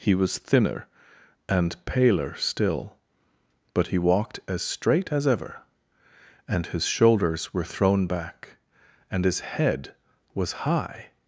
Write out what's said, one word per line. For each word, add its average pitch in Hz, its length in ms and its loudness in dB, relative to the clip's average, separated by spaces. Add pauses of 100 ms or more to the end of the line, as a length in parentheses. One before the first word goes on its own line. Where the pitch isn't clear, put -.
He 98 140 4
was 92 240 0
thinner - 480 0 (600)
and 87 380 0
paler 98 480 2
still, 95 640 -4 (800)
but 87 120 2
he 92 120 0
walked 90 480 2
as 92 160 -4
straight - 480 0
as 147 160 -2
ever, 107 340 -2 (840)
and 92 180 -2
his 85 220 -4
shoulders 95 680 2
were 90 100 0
thrown 98 440 2
back 87 500 -8 (540)
and 92 140 0
his 92 160 2
head 85 520 -4 (400)
was - 300 -4
high! 147 460 -4 (180)